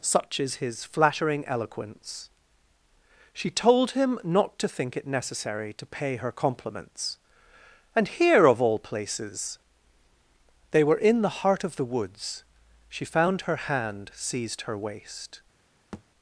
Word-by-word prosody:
Such - - +1
is 135 -2 -2
his 120 -5 -6
flattering 150 -1 +2
eloquence. 110 -3 -7 1.0
She - - -4
told 245 +3 +5
him 255 -2 +1
not 190 +4 +1
to 210 - +1
think 135 -10 -6
it - - -7
necessary 110 -5 -4
to - - -14
pay 135 -3 -5
her 120 +1 -5
compliments. 115 - -4 0.8
'And 225 -4 +3
here, 345 -1 +7
of - - +7
all 110 -4 +3
places!' 105 -1 -6 1.1
They 155 -1 +7
were 155 +2 +4
in 225 +2 +5
the 195 - +3
heart 195 +1 +1
of 180 -7 -4
the 140 - -1
woods. 110 -4 -5 0.4
She - - -8
found 175 +3 +2
her 165 -4 -1
hand 110 -9 -4
seized 115 -4 -4
her 110 -3 -6
waist. 105 0 -10
135 Hz, 135 wpm, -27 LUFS, 110-180 Hz, 1.1 s, here